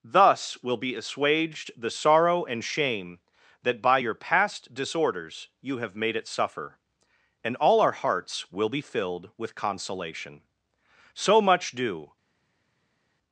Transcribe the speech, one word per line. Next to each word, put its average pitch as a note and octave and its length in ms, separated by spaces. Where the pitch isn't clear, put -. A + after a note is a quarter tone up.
Thus D3+ 600
will B2 140
be B2+ 180
assuaged D3+ 800
the A2+ 140
sorrow E3+ 520
and A#2 200
shame G#2 560
that B2 180
by C3 180
your A#2 180
past - 580
disorders A#2+ 760
you B2+ 180
have G#2 180
made A2 180
it A2 120
suffer, E2 520
and A#2 140
all G#3 240
our D3+ 100
hearts - 600
will G#2 180
be C#3 120
filled F#2 560
with A2+ 200
consolation. F2+ 840
So G#3+ 280
much F#3 300
do G2+ 400